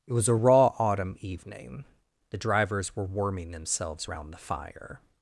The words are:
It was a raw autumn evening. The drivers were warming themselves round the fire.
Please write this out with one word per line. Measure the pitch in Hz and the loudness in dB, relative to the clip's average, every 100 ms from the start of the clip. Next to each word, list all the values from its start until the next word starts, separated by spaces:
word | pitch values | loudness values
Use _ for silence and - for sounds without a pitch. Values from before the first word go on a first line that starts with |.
| - | 0
It | |
was | 120 117 | 0 2
a | |
raw | 117 123 131 127 - | 4 8 8 8 4
autumn | 110 98 92 - | 0 0 -4 -8
evening. | 98 90 - 101 123 131 - _ _ _ _ | -10 -10 -12 -16 -14 -16 -16 _ _ _ _
The | 98 | -6
drivers | 110 104 101 101 92 | 0 2 2 -2 -4
were | - | -6
warming | 95 98 101 95 85 | -4 -2 -2 -2 -8
themselves | 82 80 - 85 78 - | -10 -6 -4 -4 -6 -8
round | 80 76 | -10 -10
the | 80 | -16
fire. | - 71 73 - - - _ _ | -6 -6 -6 -14 -16 -16 _ _